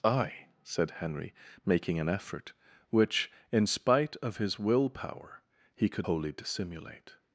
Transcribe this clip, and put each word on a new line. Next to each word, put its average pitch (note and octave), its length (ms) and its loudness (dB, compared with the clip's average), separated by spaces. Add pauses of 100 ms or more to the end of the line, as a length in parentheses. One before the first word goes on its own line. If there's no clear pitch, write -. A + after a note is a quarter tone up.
"I!" A2+ 440 2 (160)
said - 340 -2
Henry, D#2+ 340 -6 (320)
making F2 360 2
an D#2+ 100 0
effort, - 440 -6 (360)
which - 420 2 (200)
in G#2+ 160 4
spite C#3 480 2
of A#2 220 -6
his G2+ 200 -2
will B2 320 2
power - 540 -10 (320)
he G#2 140 2
could - 180 -4
wholly D#2 260 0
dissimulate. - 840 -10 (180)